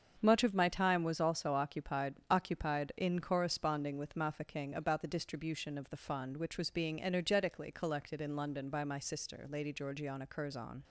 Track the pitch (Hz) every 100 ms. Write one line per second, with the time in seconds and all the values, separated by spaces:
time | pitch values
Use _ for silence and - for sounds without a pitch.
0 | _ - 214 226 240 190 175 - 190 180
1 | 165 160 165 165 156 139 143 151 - 139
2 | 139 - _ 185 - 165 160 147 143 -
3 | 180 175 - 180 175 - 160 151 143 143
4 | 147 165 156 - 151 156 143 156 156 156
5 | 151 170 - 151 160 156 151 143 135 147
6 | - 139 131 139 165 - 165 170 160 156
7 | 185 180 165 202 190 - 147 - 165 147
8 | - 151 147 147 147 139 135 147 147 139
9 | - 151 - - 139 147 147 143 139 143
10 | 143 135 135 - 147 127 113 123 -